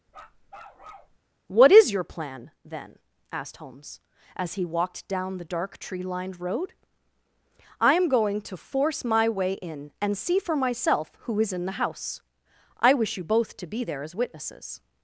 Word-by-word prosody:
"What - - +8
is 430 - +11
your 195 -3 -1
plan, 140 -8 -10
then?" - - -12 0.3
asked - - -8
Holmes, 135 +2 -15 0.4
as 180 0 -5
he 185 -3 -2
walked 175 +2 -4
down 190 -1 -4
the 175 - -10
dark 175 +3 -5
tree 185 -1 -8
lined 185 0 -6
road. 185 - -4 1.1
"I - - +6
am 355 0 +3
going 210 -5 +1
to 195 -2 -10
force 280 - -2
my 225 -1 +3
way 190 -3 -1
in 155 -6 -10
and 205 0 -1
see 355 - +1
for 335 -5 -3
myself 245 - 0
who 220 -3 -4
is 220 -3 +1
in 180 -1 -4
the 190 - -4
house. - - -4 0.6
I 250 +3 +7
wish 225 -8 -1
you 180 - -6
both 220 +5 0
to 180 - -9
be 225 +9 -4
there 145 - -6
as 160 +4 -11
witnesses." 245 +4 -6
195 Hz, 170 wpm, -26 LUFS, 180-235 Hz, 1.1 s, is